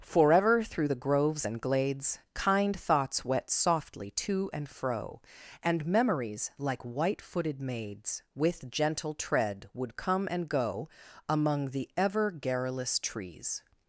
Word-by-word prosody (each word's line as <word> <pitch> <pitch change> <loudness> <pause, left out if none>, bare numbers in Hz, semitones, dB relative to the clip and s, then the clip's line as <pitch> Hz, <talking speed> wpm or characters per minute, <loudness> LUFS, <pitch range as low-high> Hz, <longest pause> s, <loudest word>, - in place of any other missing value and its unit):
Forever 185 +9 +6
through 165 -8 -1
the 140 -4 -1
groves 145 +2 +2
and 110 +2 -3
glades 135 +2 0 0.2
Kind 200 0 +3
thoughts 135 -4 +2
wet 130 +1 -1
softly 155 - +1
to 195 - -1
and 145 -2 -6
fro, 120 -7 -5 0.4
And 170 -2 +1
memories 175 - +1
like 135 -3 -3
white 150 +11 -1
footed 155 -6 -4
maids 110 -5 -5
With 160 -3 0
gentle 155 +3 -1
tread 100 -6 -1
would 125 -2 -6
come 190 +1 0
and 175 -3 -3
go 140 +3 -1 0.4
Among 150 -2 +2
the 135 -1 -5
ever 205 +3 +2
garrulous 130 -5 -1
trees. 90 -7 -5
145 Hz, 135 wpm, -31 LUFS, 130-170 Hz, 0.4 s, Forever